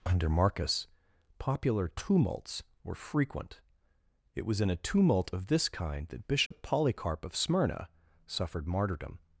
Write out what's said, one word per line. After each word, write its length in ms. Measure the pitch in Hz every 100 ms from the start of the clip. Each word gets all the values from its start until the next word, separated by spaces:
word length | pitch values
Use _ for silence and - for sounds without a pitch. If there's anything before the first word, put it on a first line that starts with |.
Under 240 | - 90 80
Marcus, 580 | 80 98 - 76 - - - _ _ _ _
popular 500 | - 139 135 107 87
tumults 760 | - - 196 95 - - - - _
were 120 | 92
frequent. 640 | - - 151 139 - - - _ _ _ _ _ _ _
It 120 | -
was 140 | - 104
in 100 | 101
a 60 |
tumult 560 | 87 - 196 185 95 90
of 140 | 92
this 240 | 92 160 -
kind 380 | - 82 73 76
that 180 | 62 -
Bishop 340 | 139 - -
Polycarp 640 | - 139 147 - 85 78
of 120 | 80
Smyrna 540 | - - 180 127 - - _ _ -
suffered 420 | - - 87 85 78
martyrdom. 520 | 92 101 82 - - _ _